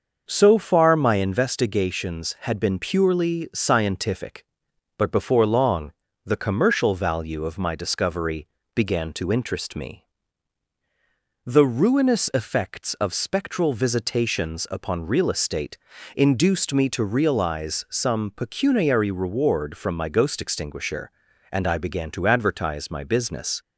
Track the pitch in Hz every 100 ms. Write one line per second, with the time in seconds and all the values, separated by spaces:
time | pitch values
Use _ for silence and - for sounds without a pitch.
0 | _ _ - - 208 220 - 170 160 160
1 | 131 101 98 95 131 - 117 101 92 -
2 | 95 82 82 - - 107 107 95 - 190
3 | 190 180 170 170 165 - - 120 104 92
4 | - 92 - - _ _ _ _ _ -
5 | 101 104 - 123 107 117 131 87 73 _
6 | _ _ - 104 - 101 202 - 117 90
7 | 92 82 80 78 80 90 87 80 82 -
8 | 92 87 82 78 - _ _ - 101 90
9 | 80 - 87 117 - 90 - 76 65 -
10 | _ _ _ _ _ _ _ _ _ _
11 | _ _ _ _ - 135 139 117 208 269
12 | 262 240 - 127 - 120 95 - - -
13 | 98 - - 196 - - 165 110 127 117
14 | - 120 117 - 80 82 - 95 - 90
15 | 82 139 160 85 - 82 76 - _ -
16 | - - 139 120 185 190 - 139 135 -
17 | 104 117 156 127 87 80 78 - - -
18 | 131 110 104 - 120 - 277 247 156 120
19 | 104 90 92 110 147 82 76 82 101 85
20 | 80 104 143 - - - 76 71 - 71
21 | - _ _ _ _ 95 87 82 87 87
22 | 80 - 92 120 104 - 82 73 - 76
23 | 73 120 117 65 - - _